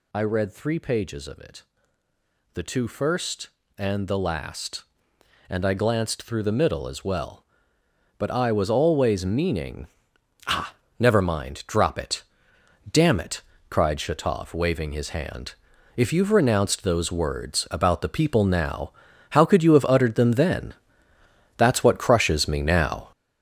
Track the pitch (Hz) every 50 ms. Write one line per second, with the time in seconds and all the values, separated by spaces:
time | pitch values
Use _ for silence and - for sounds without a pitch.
0 | _ _ - 104 110 107 110 110 107 101 - - - 147 160 160 - - 127 110
1 | 98 - - 73 67 69 - - - - - - _ _ _ _ _ _ _ _
2 | _ _ _ _ _ _ _ _ _ _ _ 92 87 - - 131 120 107 - -
3 | 139 151 175 - - - - - - - _ _ _ _ _ - 98 98 101 101
4 | 98 90 101 98 95 85 82 73 - - - - - - - - _ _ _ _
5 | _ _ _ _ _ _ _ _ _ - - 90 90 95 95 95 104 113 117 113
6 | 113 110 - - - - 117 110 101 104 107 123 165 156 87 71 65 62 67 -
7 | - 95 95 85 65 57 - - _ _ _ _ _ _ _ _ _ _ _ _
8 | _ _ _ _ 104 101 - 123 123 120 110 104 98 101 110 123 151 170 165 143
9 | 131 117 104 92 92 92 104 131 170 190 120 87 69 64 - - 80 - _ _
10 | _ _ _ _ _ _ _ _ - - - - - - - _ _ _ _ _
11 | 110 123 110 104 92 87 82 76 64 65 71 - - - - 107 95 82 - -
12 | - - - - _ _ _ _ _ _ _ _ _ _ _ _ _ 101 - 147
13 | 165 170 127 82 - - - - _ _ _ _ _ _ - - 85 76 76 73
14 | - - 78 - - 87 - - - - - 82 87 85 82 80 78 76 73 76
15 | 73 - - 78 71 - - 60 65 - - _ _ _ _ _ _ _ _ -
16 | 123 - 156 170 196 196 220 208 151 120 107 101 101 - - - - 95 85 85
17 | 85 - 90 85 82 71 64 - 65 76 - - - - - 80 - 90 87 -
18 | - 87 - - 156 147 - 113 101 95 90 87 78 69 - - - - _ -
19 | - - - _ _ _ - 151 165 - 208 185 160 165 156 143 - - 131 131
20 | 127 120 113 - 120 120 117 113 156 185 - - - 57 - _ _ _ _ _
21 | _ _ _ _ _ _ _ _ _ _ _ - 117 120 - - - 123 - -
22 | - - 120 110 - - 82 73 - - 76 73 71 76 87 87 78 - - -
23 | - - _ _ _ _ _ _